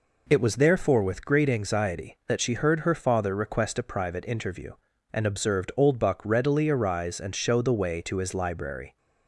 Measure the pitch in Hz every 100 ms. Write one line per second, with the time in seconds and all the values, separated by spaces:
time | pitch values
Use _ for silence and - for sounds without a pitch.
0 | _ _ - 139 113 120 147 185 - 123
1 | 95 90 - 143 143 113 101 104 104 82
2 | - - - 117 - 117 151 165 170 160
3 | - 117 101 98 107 - 107 - - 101
4 | 90 90 - 113 98 90 67 - _ _
5 | _ - 110 101 110 95 90 - 143 123
6 | 107 95 101 113 135 147 151 139 101 87
7 | 87 87 98 - - 120 123 117 90 85
8 | - 95 92 95 90 82 71 65 67 _
9 | _ _